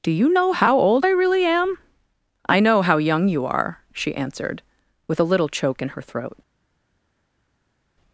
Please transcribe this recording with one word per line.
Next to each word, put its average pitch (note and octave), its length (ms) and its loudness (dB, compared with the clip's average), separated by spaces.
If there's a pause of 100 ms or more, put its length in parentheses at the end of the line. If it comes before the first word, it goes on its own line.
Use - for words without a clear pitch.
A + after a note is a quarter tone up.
Do - 60 -2
you G#3 240 2
know F#4 220 2
how A#3+ 260 2
old A#3 260 4
I F#4+ 60 2
really F#4 360 2
am?" F4 320 0 (720)
"I F#3 100 2
know G#3+ 220 4
how F3 160 2
young D#3+ 320 0
you C#3 160 -2
are," - 340 -4 (140)
she - 200 -8
answered, - 480 -8 (460)
with D#3+ 120 -2
a E3 100 2
little F3+ 180 0
choke - 320 -4
in C3 160 -10
her C#3+ 60 -12
throat. - 340 -10 (1800)